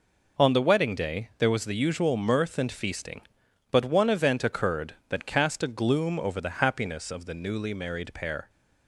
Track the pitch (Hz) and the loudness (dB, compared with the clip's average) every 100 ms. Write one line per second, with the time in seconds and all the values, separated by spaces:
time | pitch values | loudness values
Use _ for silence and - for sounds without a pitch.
0 | _ _ _ - 139 127 135 202 135 90 | _ _ _ 4 6 6 4 4 2 -2
1 | 78 85 110 _ 117 113 107 104 147 165 | -4 -4 -8 _ 2 2 -2 -2 -2 0
2 | 165 117 101 131 165 - 127 - 101 87 | 0 2 2 2 2 -2 -4 -2 -6 -4
3 | - 50 - _ _ _ _ 127 127 170 | -10 -14 -18 _ _ _ _ 2 4 2
4 | 226 202 151 127 117 - 98 78 78 - | 4 2 2 2 -2 0 0 0 -6 -12
5 | _ - - 143 151 - 139 110 113 143 | _ -6 0 0 0 -2 -6 0 2 2
6 | 165 170 98 90 87 - - - 98 78 | 0 -2 -4 -4 -6 0 0 0 -6 -6
7 | - 87 87 85 90 107 107 101 87 85 | -8 -10 -8 -6 -4 -4 -4 -4 -4 -6
8 | 87 - 82 76 - _ _ _ | -6 -8 -6 -6 -10 _ _ _